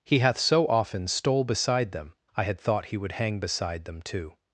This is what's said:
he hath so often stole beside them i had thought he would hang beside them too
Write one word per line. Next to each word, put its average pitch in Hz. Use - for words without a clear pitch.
he 139
hath 123
so 156
often 107
stole 135
beside 123
them 78
i 107
had 98
thought 104
he 110
would 98
hang 107
beside 85
them 85
too 82